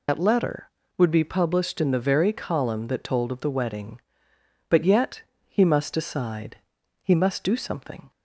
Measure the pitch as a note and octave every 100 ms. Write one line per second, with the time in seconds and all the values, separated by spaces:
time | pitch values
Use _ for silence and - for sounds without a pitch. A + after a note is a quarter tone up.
0 | - C#3+ F#3+ A#3+ - - - _ _ -
1 | F3 D#3+ D#3 F#3+ E3 F3+ F3 - D3 B2+
2 | B2+ C#3 F#3 G#3+ - D#3+ B2 A2 A2+ B2+
3 | - B2+ A#2+ B2 D3+ C3+ A#2+ G#2+ G#2 A2+
4 | _ _ _ _ _ _ _ E3 E3 G#3
5 | B3+ - _ _ _ - F3+ D3 - -
6 | - D3 A#2+ A2 A2+ - _ _ _ _
7 | - E3 F#3+ - - A#3+ - A#2+ - -
8 | C3+ _